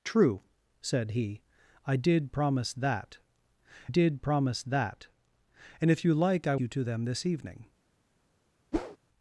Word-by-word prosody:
"True," 140 Hz, -, +4 dB, 0.4 s
said 110 Hz, -2 st, -1 dB
he, 110 Hz, -2 st, -3 dB, 0.4 s
"I 135 Hz, -, +1 dB
did 145 Hz, 0 st, +3 dB
promise 135 Hz, -5 st, 0 dB
that 130 Hz, -5 st, -3 dB, 0.7 s
did 155 Hz, -1 st, +3 dB
promise 135 Hz, -5 st, +1 dB
that, 135 Hz, 0 st, -2 dB, 0.7 s
and 160 Hz, -, +5 dB
if 165 Hz, +2 st, +3 dB
you 165 Hz, -, +6 dB
like 175 Hz, +1 st, +2 dB
I 140 Hz, -2 st, +2 dB
you 125 Hz, -, -1 dB
to 130 Hz, +4 st, -2 dB
them 115 Hz, -1 st, -3 dB
this 125 Hz, +7 st, -3 dB
evening. 135 Hz, -9 st, -5 dB
135 Hz, 130 wpm, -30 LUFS, 120-160 Hz, 0.7 s, you